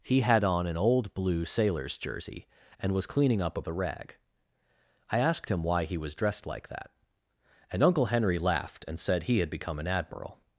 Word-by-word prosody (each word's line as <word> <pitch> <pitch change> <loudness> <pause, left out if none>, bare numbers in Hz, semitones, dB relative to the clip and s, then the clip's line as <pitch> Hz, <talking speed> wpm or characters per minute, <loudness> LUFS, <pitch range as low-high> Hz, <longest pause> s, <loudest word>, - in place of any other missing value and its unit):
He 130 +1 +3
had 115 -3 +5
on 90 -3 +2
an 85 -1 -3
old 115 +1 +3
blue 90 -3 -1
sailor's 85 -8 0
jersey, - - -8 0.3
and 95 0 -1
was 95 0 +1
cleaning 130 -8 +2
up 85 -2 -3
a - - -2
a 80 - -4
rag. 90 +1 -5 0.9
I 115 - +1
asked 160 +3 +1
him 90 -5 0
why 85 0 +1
he 85 +2 -4
was 75 -1 -6
dressed 105 +3 -1
like - - -8
that - - -11 0.8
and - - +2
Uncle 155 -8 +5
Henry 110 -7 +2
laughed 90 0 -1
and 80 +1 -7
said 90 -2 0
he 120 +2 +2
had 85 - +1
become 75 0 -6
an 75 - -6
admiral. 90 -3 -4
95 Hz, 200 wpm, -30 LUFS, 85-115 Hz, 0.9 s, had